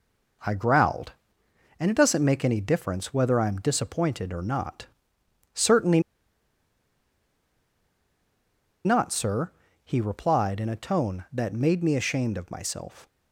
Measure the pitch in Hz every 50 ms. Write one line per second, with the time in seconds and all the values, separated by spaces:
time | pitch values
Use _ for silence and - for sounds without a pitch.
0 | _ _ _ _ _ _ _ _ - 104 104 98 110 117 127 151 117 80 - -
1 | - - - _ _ _ _ _ _ _ _ _ _ _ _ _ 156 190 220 294
2 | 294 254 - 147 147 139 135 127 - 127 113 107 98 - 156 170 - - 90 92
3 | - - - 135 127 120 127 120 113 107 98 95 - - - - - - - -
4 | 170 160 120 - 98 92 90 85 87 107 135 131 - - - - - _ _ _
5 | _ _ _ _ _ _ _ _ _ _ _ - - - 226 233 - 175 170 165
6 | 170 _ _ _ _ _ _ _ _ _ _ _ _ _ _ _ _ _ _ _
7 | _ _ _ _ _ _ _ _ _ _ _ _ _ _ _ _ _ _ _ _
8 | _ _ _ _ _ _ _ _ _ _ _ _ _ _ _ _ - 185 240 233
9 | - - - - - 104 98 113 160 185 _ _ _ _ _ _ _ - - 123
10 | 110 107 98 - - 165 165 135 104 98 98 101 107 113 110 - - - 196 180
11 | 127 101 92 90 - _ - 123 120 101 101 113 131 156 180 180 170 160 147 131
12 | - - - 135 123 117 101 92 87 _ - - - - - - - - - -
13 | - _ _ _ _ _